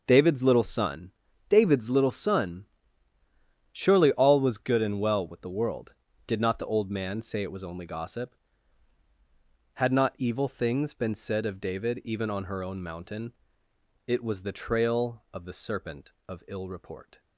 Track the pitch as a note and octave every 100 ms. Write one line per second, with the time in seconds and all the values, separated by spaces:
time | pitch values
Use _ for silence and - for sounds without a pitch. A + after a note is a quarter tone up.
0 | - B2+ D#3 C3+ B2+ A#2+ A2 - F#2+ C#2+
1 | F#2+ _ _ _ _ G#3 G#3 C3+ A2 C3+
2 | C3+ - - G3 F#2 F2 G#2 _ _ _
3 | _ _ _ _ _ _ _ - - G3
4 | D3+ B2 C3+ C#3+ C3+ A2+ - A#2 G#2+ G2+
5 | G#2+ G#2 F2 F2 F2+ F#2+ A2+ C2+ A#1 _
6 | _ _ - G#2+ A2+ A2+ - G#2+ F#2+ G2
7 | F#2 G#2 - G#2+ F#2 F#2 F2+ F2+ E2+ D#2+
8 | D#2+ A#2 B2 _ _ _ _ _ _ _
9 | _ _ _ _ _ _ _ - B2+ C3
10 | C3+ - A#2+ A#2 C#3 - A#2+ B2+ D3 -
11 | A2+ G#2+ - G#2+ A2 G2 F#2+ F#2+ A2+ A#2+
12 | A#2 A2 A2 G2+ F#2 F#2+ F#2 F#2+ F2 E2
13 | F2+ G#2+ A#2 _ _ _ _ _ _ _
14 | - A#2+ A2+ G2 G2 - - A#2 A#2 A#2+
15 | A#2+ A2+ _ F#2 F2 - - G2+ F2 D#2
16 | - _ - F2+ - G2 F#2+ F2+ - -
17 | - - _